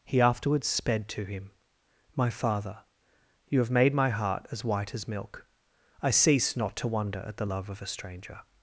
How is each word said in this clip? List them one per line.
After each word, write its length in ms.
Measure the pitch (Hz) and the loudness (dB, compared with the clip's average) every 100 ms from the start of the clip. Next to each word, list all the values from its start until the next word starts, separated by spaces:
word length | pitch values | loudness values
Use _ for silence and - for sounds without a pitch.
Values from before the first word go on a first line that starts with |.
He 160 | - 127 | 0 4
afterwards 460 | 120 123 139 147 - | 4 4 2 0 0
sped 400 | - - 110 104 | -2 0 -2 -2
to 160 | - | -6
him, 260 | 95 95 98 _ _ _ _ _ _ | -6 -6 -10 _ _ _ _ _ _
"My 140 | - 120 | -2 -2
father, 500 | - 120 104 104 95 _ _ _ _ _ _ _ | 0 0 0 -4 -10 _ _ _ _ _ _ _
you 120 | 135 | 2
have 120 | 117 | 4
made 220 | 123 131 | 6 4
my 160 | 139 131 | 4 0
heart 380 | 104 101 92 - | 0 -2 -2 -6
as 120 | 107 | -6
white 300 | 117 101 98 | -2 -2 -2
as 140 | 110 - | -6 -6
milk. 380 | 104 98 - - _ _ _ _ _ | -6 -8 -16 -20 _ _ _ _ _
I 100 | 139 | 0
cease 440 | - 165 139 - | 4 4 4 2
not 200 | 123 101 - | -2 -4 -2
to 100 | 120 | -2
wonder 320 | 110 104 98 | 0 -2 -4
at 180 | 107 104 | -8 -6
the 80 | |
love 260 | 101 95 98 | -4 -2 -6
of 120 | 98 | -10
a 60 | 98 | -8
stranger. 540 | - 95 90 - - - _ | -10 -10 -12 -14 -16 -18 _